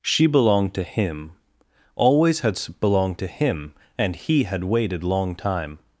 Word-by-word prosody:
She 160 - +4
belonged 105 - +3
to 95 - -3
him. 80 -5 -5 0.6
Always 155 +6 +4
had 110 -8 -1 0.2
belonged 95 -3 +1
to 95 - -4
him, 80 - -3 0.2
and 95 -4 0
he 150 - +1
had 95 -3 -5
waited 95 -3 -1
long 95 0 -1
time. 85 -6 -5
95 Hz, 150 wpm, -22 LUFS, 90-115 Hz, 0.6 s, She